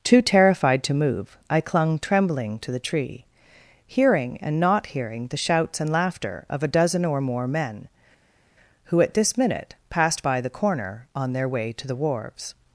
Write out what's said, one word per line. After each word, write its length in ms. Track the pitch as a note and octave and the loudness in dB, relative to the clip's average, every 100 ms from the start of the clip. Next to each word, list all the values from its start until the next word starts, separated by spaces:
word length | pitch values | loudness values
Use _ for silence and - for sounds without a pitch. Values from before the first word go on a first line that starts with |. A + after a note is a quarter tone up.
Too 180 | - B3 | 6 6
terrified 600 | A#3+ F#3+ F#3+ F3+ C#3 C3 | 6 6 6 6 2 2
to 100 | - | 0
move, 440 | C#3+ D3 G2 - - _ | 0 0 -2 -6 -18 _
I 120 | D#3 | -2
clung 380 | - F3 D#3+ D#3 | 0 0 2 -2
trembling 600 | - G3 F#3+ C#3 G#2+ A2 | 0 0 2 -2 -4 -6
to 120 | - | -6
the 80 | B2 | -6
tree, 460 | - D#3+ B2+ - _ _ _ - _ _ | -4 -4 -4 -10 _ _ _ -20 _ _
hearing 520 | _ - C4+ F3 B2 - | _ 2 4 4 0 -6
and 180 | D3+ D#3 | -4 0
not 280 | F3+ G3+ - | 2 0 -2
hearing 400 | C#3 A2+ A2+ B2 | -6 -6 -6 -8
the 100 | D3 | -6
shouts 420 | - E3 E3 - | 0 0 0 -4
and 100 | D#3 | -2
laughter 560 | D#3+ F3+ - - F2+ - | 0 -2 -4 -8 -8 -8
of 140 | C#3 | -4
a 40 | D3 | 0
dozen 380 | E3 E3+ F3+ | 2 2 2
or 160 | F3 C#3+ | 0 0
more 260 | C3+ B2 B2+ | -2 -2 -2
men, 400 | D#3 C3+ G#2 - _ _ _ _ _ _ _ _ _ | -4 -4 -8 -16 _ _ _ _ _ _ _ _ _
who 160 | _ E3+ | _ 2
at 120 | - | 4
this 240 | - G#3+ - | 2 0 0
minute 380 | B3+ F2 - - _ | 0 -2 -8 -20 _
passed 360 | F3 E3 - | 0 0 2
by 180 | C#3+ B2+ | -2 -2
the 80 | B2 | -4
corner 580 | - G#3 D#3+ F#2+ G#2+ B2+ | -2 -2 -2 -6 -10 -10
on 180 | C3+ C3 | -6 -4
their 160 | B2+ C3 | -2 -2
way 240 | B2+ A2+ | -2 -4
to 140 | A#2 C3+ | -8 -8
the 80 | |
wharves. 600 | B2+ D#3 A#2+ - - - - _ | -4 -2 -4 -8 -14 -16 -16 _